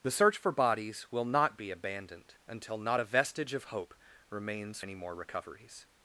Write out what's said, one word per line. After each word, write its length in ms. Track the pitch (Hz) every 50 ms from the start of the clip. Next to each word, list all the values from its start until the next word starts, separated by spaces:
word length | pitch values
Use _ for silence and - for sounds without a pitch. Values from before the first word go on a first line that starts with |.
| -
The 80 | 131
search 280 | - - 208 208 202 -
for 120 | - 196
bodies 600 | 143 143 127 120 110 107 107 107 107 - - _
will 140 | 120 120 120
not 340 | 120 127 147 151 147 107 -
be 100 | 107 98
abandoned 680 | 92 87 90 98 98 101 98 90 87 85 87 - - _ _
until 320 | - 113 110 - - 113 110
not 220 | 107 113 120 120
a 60 | 117
vestige 480 | 101 117 127 143 - - 165 151 123 131
of 120 | 135 -
hope 300 | - - 104 87 _ - _ - - - - _ _
remains 520 | 104 104 104 107 104 107 104 104 104 -
any 140 | - 98 98
more 200 | 95 87 87 87
recoveries. 720 | 87 85 - - 90 - 85 73 - 117 - - - - _ _ _